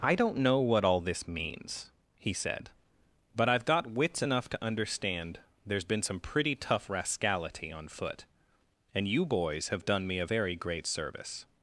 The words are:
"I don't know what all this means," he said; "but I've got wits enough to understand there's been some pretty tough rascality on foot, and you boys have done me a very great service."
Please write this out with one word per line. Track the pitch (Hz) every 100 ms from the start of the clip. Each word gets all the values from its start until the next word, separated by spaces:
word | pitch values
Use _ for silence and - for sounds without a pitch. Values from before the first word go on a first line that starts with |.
"I | 131
don't | 185 233 131
know | 131 131
what | 123 110
all | 98 90
this | 87 82 -
means," | 82 80 - - - - _ _ _
he | 113
said; | 92 - - - - _ _ _ _ _
"but | - 117
I've | 123
got | 117 165 -
wits | 113 165 -
enough | 143 127 -
to | -
understand | 113 110 104 - 101 87 82 80 - _
there's | 101 101
been | 85 110
some | - 95
pretty | - 151 151
tough | 131 - 110 -
rascality | 95 - - 107 95 80 - 80
on | 78 78
foot, | - 82 - - _ _ _ _ _ _
and | 98 101
you | 120 180
boys | 107 82 76 -
have | 101
done | - 101 95
me | 92
a |
very | 87 113 95
great | 85 87 82 -
service." | - 73 - - - - _